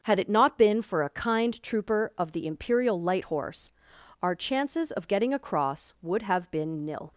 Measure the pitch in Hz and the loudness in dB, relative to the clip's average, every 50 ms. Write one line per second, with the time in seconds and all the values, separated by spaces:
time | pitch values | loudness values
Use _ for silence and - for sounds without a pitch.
0 | _ - 208 185 - - 208 220 254 302 - - 226 208 208 226 214 - 190 160 | _ 2 2 2 2 2 4 4 4 4 6 6 6 6 6 2 -2 0 0 0
1 | 147 143 _ - - 233 226 226 233 240 233 - - - - 214 208 - 220 214 | 0 0 _ -4 -2 0 0 2 0 0 -2 -6 -6 -2 -2 -2 0 0 0 0
2 | 226 - _ - 175 160 - 170 156 156 156 - - - 240 240 247 240 202 175 | 0 -2 _ -4 -4 -4 -4 -6 -4 -4 -6 -6 -2 0 2 2 2 2 0 0
3 | 170 175 185 190 - - 165 147 - - 160 - - - _ _ _ - - - | 0 0 0 -2 -2 -2 -4 -2 -2 -4 -6 -8 -10 -10 _ _ _ -20 -20 -20
4 | - - - _ - 180 180 - - - 262 262 285 285 - 330 330 311 - - | -20 -20 -8 _ -2 -2 -2 -2 -2 -2 0 0 0 0 -2 -2 -2 0 -2 -4
5 | 170 - 202 202 226 254 277 269 - - - 156 143 135 143 - - - - _ | -2 0 0 2 2 0 0 -2 -4 -2 0 0 0 0 -2 -2 -6 -6 -6 _
6 | - 165 180 220 220 196 185 180 175 _ - 156 156 160 160 151 147 151 147 - | -6 -4 -4 -2 0 0 -2 -2 -2 _ -4 -2 -2 -2 -4 -4 -6 -6 -6 -8
7 | - 160 _ | -10 -14 _